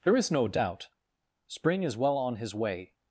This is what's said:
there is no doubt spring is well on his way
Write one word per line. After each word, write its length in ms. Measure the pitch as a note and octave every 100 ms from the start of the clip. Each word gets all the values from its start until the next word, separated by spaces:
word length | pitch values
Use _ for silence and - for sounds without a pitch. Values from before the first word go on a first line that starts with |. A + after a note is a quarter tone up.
there 140 | F3 B3+
is 140 | G3+
no 160 | D3+ A2
doubt 400 | - G2+ F2 - _ _ _ _ _ _
spring 360 | - D#3 F#3
is 140 | F3 A2
well 200 | C#3 C#3
on 200 | B2+ A2
his 180 | A2
way 380 | G#2 A2 F2+ F#2 _ _